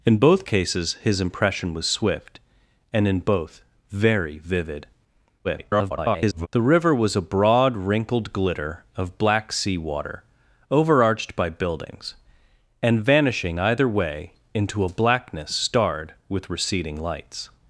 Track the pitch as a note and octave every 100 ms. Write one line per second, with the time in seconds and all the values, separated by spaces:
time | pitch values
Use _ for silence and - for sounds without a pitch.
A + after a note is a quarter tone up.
0 | - G#2+ C#3 F#3+ - G2+ F2 F#2 E2+ -
1 | A2+ G2 F#2 - G2+ - F#2 E2 - -
2 | G#2+ D2+ - - _ _ _ _ _ A2
3 | G2+ F#2+ F2 G2 D#2+ - _ _ _ G2+
4 | A2+ G#2+ D#2+ D2+ D#2+ F2+ D#2 D2 - _
5 | _ _ _ _ F#2 D#2 - G#2 G2 -
6 | F#2+ F2+ G#2+ E2 E2+ A#2+ A#2+ E3+ E3 C3+
7 | G#2+ G#2+ E2+ G2 G#2 A#2+ C3 A2+ F#2+ G#2+
8 | A2+ B2 G#2 G2+ F#2+ D#2 D2+ E2 _ -
9 | F2+ - G#2+ G#2+ G#2+ - G#2 F2+ D#2 D2
10 | - - _ _ _ _ _ C#3 D#3+ C#3+
11 | A2+ A2 - - F2 D#2+ F2+ D#2 - -
12 | - - _ _ _ _ _ _ A#2+ A2+
13 | G#2+ D3 C#3+ A2 F2+ E2+ G2 A#2 C3 G#2
14 | E2 D2+ E2+ _ _ A2 G2+ G#2+ F#2 F2+
15 | A2+ B2 - D#2 D2+ - - A#2+ G2 D#2
16 | D#2 - _ G2 - E2+ - F#2+ D#2+ D2+
17 | E2+ D2 - - - _